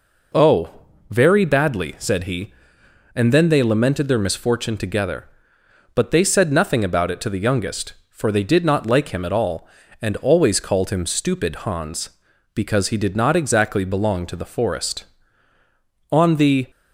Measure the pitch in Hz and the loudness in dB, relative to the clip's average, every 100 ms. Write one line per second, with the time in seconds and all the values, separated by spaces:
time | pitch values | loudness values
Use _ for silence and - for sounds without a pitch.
0 | _ _ _ 143 151 101 - - - _ | _ _ _ 2 4 4 0 -14 -20 _
1 | _ 107 147 208 175 139 156 104 78 - | _ 2 4 4 2 2 0 -2 -6 -8
2 | - 95 92 90 101 _ _ _ _ _ | -4 -2 -2 -8 -8 _ _ _ _ _
3 | _ - 117 139 170 151 117 110 123 139 | _ 0 2 4 4 4 2 2 2 0
4 | 139 123 101 - 120 117 - 107 95 104 | 0 0 0 -2 -2 -2 -4 -6 -4 -4
5 | 95 67 - _ _ _ _ _ _ - | -4 -6 -12 _ _ _ _ _ _ -4
6 | - 156 190 - 170 143 202 127 95 87 | 2 2 2 2 2 2 2 0 0 0
7 | 90 90 110 98 110 131 92 - - - | -2 -4 -6 -2 0 0 -4 -8 -12 -16
8 | _ - 113 104 101 170 165 143 110 131 | _ -6 -2 0 2 0 2 -2 2 0
9 | 143 92 90 101 98 80 - _ _ - | 0 -8 -4 -2 -2 -6 -12 _ _ -8
10 | 110 101 127 170 135 95 - 98 92 95 | -8 -4 2 4 4 0 -2 -2 0 -4
11 | 82 - - - 85 76 - 85 78 85 | -4 -4 -4 -2 -4 -6 -8 -8 -8 -10
12 | - _ _ _ _ - 101 107 95 110 | -12 _ _ _ _ -8 -2 -2 0 -2
13 | 98 104 120 175 147 113 107 104 92 95 | -2 0 0 0 2 0 2 -2 -2 -2
14 | 107 92 87 85 85 - 113 69 - - | -2 -2 -6 -10 -8 -4 -2 -2 -8 -10
15 | - _ _ _ _ _ _ _ _ _ | -16 _ _ _ _ _ _ _ _ _
16 | _ 147 170 156 143 135 127 _ _ | _ 2 4 4 2 2 -4 _ _